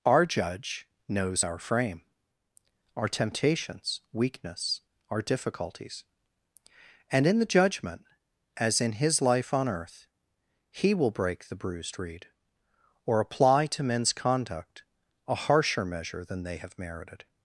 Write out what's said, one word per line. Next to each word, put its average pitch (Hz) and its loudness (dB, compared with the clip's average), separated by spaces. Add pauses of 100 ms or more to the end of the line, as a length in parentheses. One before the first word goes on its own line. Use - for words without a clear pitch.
Our 143 6
Judge 95 -4 (200)
knows 92 0
our 85 -2
frame, 113 -2 (920)
our 110 -2
temptations, - -2 (120)
weakness, - -4 (260)
our 107 -2
difficulties; - -6 (1040)
and 135 4
in 208 4
the 226 2
Judgment, 180 2 (540)
as 113 2
in 113 0
His 147 0
life 127 2
on 135 0
earth, 85 -10 (640)
He 202 2
will 143 2
break 90 -4
the 95 -10
bruised 87 -8
reed, 85 -10 (800)
or 110 4
apply 135 4
to - -6
men's 120 0
conduct 123 -4 (420)
a 131 0
harsher 143 2
measure 87 -6
than 92 -6
they 87 -6
have - -14
merited. 85 -12 (220)